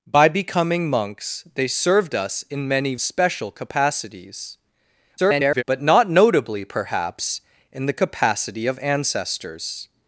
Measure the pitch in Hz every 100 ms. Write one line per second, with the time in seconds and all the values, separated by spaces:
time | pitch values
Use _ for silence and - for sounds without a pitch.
0 | _ 143 156 165 185 180 170 170 165 123
1 | 101 104 - - - - 131 - 175 196
2 | 170 120 98 - - 143 135 135 139 123
3 | - - 180 - 104 - 123 147 143 -
4 | 104 98 92 - - - _ _ _ _
5 | _ - 185 143 139 139 123 131 143 190
6 | 214 165 226 165 117 104 98 - 98 101
7 | 87 - - - _ _ _ 131 135 135
8 | 190 - 120 104 - 104 117 131 143 143
9 | 139 104 90 - 90 82 - - - _